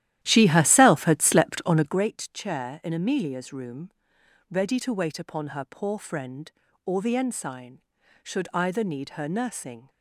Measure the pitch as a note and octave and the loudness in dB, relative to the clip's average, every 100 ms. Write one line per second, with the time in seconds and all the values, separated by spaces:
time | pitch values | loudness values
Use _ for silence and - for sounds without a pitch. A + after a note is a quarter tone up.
0 | _ _ - A#3 G#3 E3 D3 - C4 D3+ | _ _ 2 6 8 6 6 8 8 8
1 | - D3+ - E3 - - - D#3+ D3+ F#3+ | 2 2 4 4 2 -2 0 2 2 0
2 | G#3+ - - - G#3 D3 B2 D3+ F3 E3 | -2 -4 -14 -10 -8 -6 -8 -10 -8 -4
3 | G3 C#4+ D#3+ B2+ B2+ C3+ B2 B2+ F3 _ | -2 -2 -2 -8 -10 -12 -12 -12 -16 _
4 | _ _ _ _ _ F#3 G3 B3+ - G3+ | _ _ _ _ _ -4 -2 -2 -2 -4
5 | E3 - - D#3+ D3 C#3 C3+ - G3+ G#3 | -4 -6 -8 -8 -8 -10 -12 -8 -6 -6
6 | - D#3 B2+ C3 D#3+ _ _ _ - F#3 | -8 -8 -8 -12 -16 _ _ _ -6 -2
7 | A3 A#3+ B3+ - D3 B2+ B2 C3 _ _ | -2 -2 -2 -6 -10 -12 -16 -20 _ _
8 | _ _ - G3 F3+ F3 F3+ F#3+ G#3 C#3 | _ _ -8 -6 -4 -2 -2 -2 -4 -4
9 | C#3 - D3 G3 B3 - C3 A#2 B2+ _ | -8 -8 -6 -4 -6 -8 -14 -16 -20 _